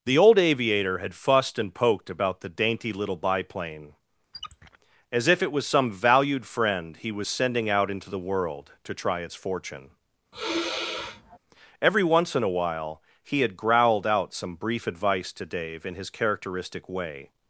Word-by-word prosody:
The 130 +4 +3
old 215 +3 +10
aviator 110 - +3
had 90 - -8
fussed 135 +8 +2
and 100 - -3
poked - - +1
about 95 -1 -2
the - - -9
dainty 110 +6 -1
little 100 -1 -4
biplane, 80 -4 -4 1.2
as 120 +5 0
if 180 +1 +6
it - - 0
was 140 -3 -2
some 135 -6 +3
valued 130 +4 +4
friend 95 -8 -2
he 115 - -7
was 100 -1 -6
sending 120 -3 0
out 100 0 +3
into 95 -1 -8
the 100 - -5
world 90 -6 -5
to - - -8
try 85 - -3
its 85 - -10
fortune. 85 -8 -8 1.9
Every 215 -3 +5
once 170 0 +3
in - - +1
a - - +1
while 80 -3 -3 0.2
he 145 - -1
had 95 - +1
growled 115 0 +4
out 105 0 +1
some 90 -1 -7
brief 115 +6 -4
advice 95 +1 -1
to - - -10
Dave 80 -1 -8
in 90 - -7
his 95 -1 -9
characteristic 90 -3 -4
way. 85 -7 -8
100 Hz, 165 wpm, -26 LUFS, 90-120 Hz, 1.9 s, old